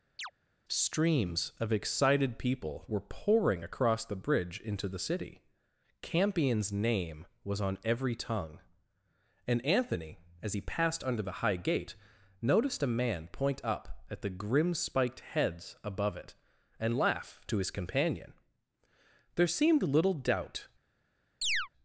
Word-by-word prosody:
Streams 135 - +2
of 115 0 -1
excited 135 +3 +3
people 130 +1 -3
were 105 -2 0
pouring 100 - +2
across 115 +4 +1
the 105 -3 -6
bridge 90 +1 0
into 105 -2 -4
the 95 0 -7
city; - - -4 0.6
Campion's 145 - +2
name 95 -7 -1 0.2
was 100 +1 -3
on 95 -1 -1
every 120 +2 +1
tongue; 105 -10 -5 0.8
and 120 -1 +1
Anthony, 145 - +1 0.2
as 105 -1 -3
he 100 - -2
passed 165 +5 0
under 125 -4 0
the 95 -2 -7
high 105 -5 +2
gate, 90 - -1 0.5
noticed 220 - +3
a 125 -5 +1
man 115 -9 -1
point 140 +9 -1
up 110 -4 -5
at - - -8
the 100 - -2
grim 120 - +1
spiked 130 -6 0
heads 85 +1 -2
above 105 0 -2
it, - - -12 0.5
and 115 +1 0
laugh - - 0
to - - 0
his 95 -2 0
companion. 90 -3 -1 1.0
There 175 +1 +5
seemed 300 - +5
little 160 +7 +4
doubt 140 -7 -2
115 Hz, 130 wpm, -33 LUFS, 100-140 Hz, 1.0 s, There